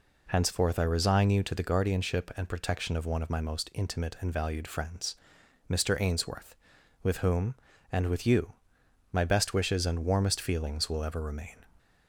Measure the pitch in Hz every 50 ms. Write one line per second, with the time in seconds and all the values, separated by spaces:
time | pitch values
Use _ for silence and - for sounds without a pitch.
0 | _ _ _ _ _ - - 90 87 - - - 92 85 82 - 82 82 82 82
1 | 82 98 98 98 101 101 101 101 95 - - - 90 - 85 92 98 101 95 92
2 | 92 - - 90 - - - - 92 - - 87 - - 87 - - - 87 82
3 | 80 82 82 80 80 78 82 82 80 78 78 76 - - - - 98 90 - 85
4 | 85 80 - - - 90 82 82 78 80 80 78 78 - - 80 78 82 85 85
5 | - - - _ - - - - - _ _ _ _ - 95 92 - - 98 -
6 | 101 92 85 80 - - - - - - - _ _ - - - _ _ _ _
7 | - 95 90 - - 92 87 87 95 117 131 - _ - - _ _ _ - 90
8 | 90 87 90 87 - 117 120 101 76 - - _ _ _ _ _ _ _ _ _
9 | _ _ - 90 87 85 98 104 - - - 98 92 - 98 92 87 87 82 85
10 | 80 87 95 98 98 98 - - - - 87 80 78 73 73 76 - - 80 78
11 | 78 76 76 82 78 76 73 76 78 - - - - - _ - _ _ _ _
12 | _